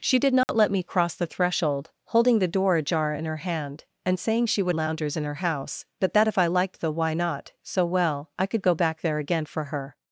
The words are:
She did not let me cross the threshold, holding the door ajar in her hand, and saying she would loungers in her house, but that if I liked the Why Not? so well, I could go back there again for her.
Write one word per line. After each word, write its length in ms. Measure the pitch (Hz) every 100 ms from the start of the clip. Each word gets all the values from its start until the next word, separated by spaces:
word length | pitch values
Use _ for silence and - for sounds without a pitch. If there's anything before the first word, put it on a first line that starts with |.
She 140 | - 254
did 160 | 269
not 220 | 254 254
let 160 | 220 214
me 100 | 196
cross 320 | - 185 170
the 140 | - 170
threshold, 640 | - 180 - 160 139 143 _
holding 340 | _ 226 240 226
the 80 | 180
door 280 | 190 190
ajar 380 | 165 147 165 151
in 120 | 151
her 120 | 160 156
hand, 480 | 175 165 143 143 _ _
and 160 | - 180
saying 280 | - 226 233
she 160 | -
would 120 | 180
loungers 440 | 160 156 160 151 151
in 60 |
her 120 | 147 147
house, 480 | 180 147 147 - - _
but 140 | 190
that 140 | 214 220
if 100 | 202
I 80 | 170
liked 340 | 180 190 _
the 100 | 160
Why 220 | 156 160
Not? 400 | 156 175 143 - _
so 220 | - -
well, 460 | 175 185 175 143 151 -
I 80 | 190
could 160 | 214
go 120 | 185
back 280 | 165 165 160
there 160 | 165 151
again 260 | 143 165
for 200 | 156 -
her. 320 | 143 147 139 _ _